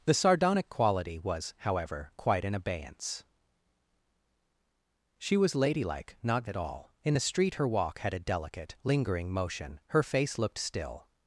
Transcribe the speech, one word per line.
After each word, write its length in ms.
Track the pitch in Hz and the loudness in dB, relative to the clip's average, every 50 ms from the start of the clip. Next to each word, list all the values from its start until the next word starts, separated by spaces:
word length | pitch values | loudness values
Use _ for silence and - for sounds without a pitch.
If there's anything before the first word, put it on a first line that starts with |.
| _ | _
The 100 | - 156 | 4 2
sardonic 520 | - - 190 185 160 107 95 98 98 - | 6 6 6 6 6 4 2 2 2 -2
quality 520 | _ - - 117 107 98 92 87 85 82 80 | _ 0 4 4 4 4 2 0 -4 -8 -4
was, 340 | 82 95 85 82 - - - | -2 -2 -2 -2 -4 -10 -12
however, 540 | _ - 107 95 90 82 - 82 71 71 - _ | _ -2 0 0 0 0 -4 -8 -10 -10 -12 _
quite 260 | - - 120 104 92 90 | -2 0 2 2 2 0
in 120 | 98 101 | -2 -2
abeyance. 680 | 98 87 101 90 80 71 - - _ - - - - - _ _ _ _ _ _ _ _ _ _ _ _ _ _ _ _ _ _ _ _ _ _ _ _ _ _ _ _ _ _ _ _ _ _ _ _ _ _ _ | -2 -2 -4 -4 -4 -8 -12 -14 _ -8 -8 -8 -10 -14 _ _ _ _ _ _ _ _ _ _ _ _ _ _ _ _ _ _ _ _ _ _ _ _ _ _ _ _ _ _ _ _ _ _ _ _ _ _ _
She 180 | - - 202 | 0 2 4
was 160 | 202 196 180 - | 4 4 4 4
ladylike, 640 | 139 131 143 156 160 113 85 73 71 - - - _ - | 2 2 2 2 0 -2 -2 -4 -6 -8 -14 -16 _ -2
not 240 | 117 117 127 117 | 0 0 0 -2
at 80 | 107 98 | -4 -6
all. 360 | 95 85 73 67 67 - - _ _ _ | -4 -4 -6 -6 -10 -14 -20 _ _ _
In 120 | 151 147 | 2 2
the 60 | 135 | 2
street 360 | - - - 185 185 190 - | 2 0 2 2 2 2 0
her 100 | - 147 | 0 0
walk 320 | 123 110 104 87 80 - - | 2 2 2 0 0 -4 -4
had 160 | - 101 92 | -4 -4 -4
a 60 | 92 | -4
delicate, 560 | 85 - 95 85 78 80 - 90 80 - - _ - | -4 -2 -2 -2 -4 -6 -10 -12 -12 -12 -16 _ 0
lingering 480 | 131 143 143 127 107 92 85 87 90 | 0 2 2 2 0 -2 -2 -2 -2
motion, 480 | 92 95 92 82 - - 82 71 73 - _ _ | -2 -2 -2 -2 -4 -8 -10 -12 -14 -16 _ _
her 160 | - 156 143 | 2 2 2
face 340 | - - 135 143 135 - - | 2 0 0 0 0 0 -2
looked 220 | 110 104 _ - | -2 -2 _ -6
still. 480 | - - - 92 78 65 60 - - _ _ _ _ | -8 -6 -6 -6 -6 -6 -10 -14 -16 _ _ _ _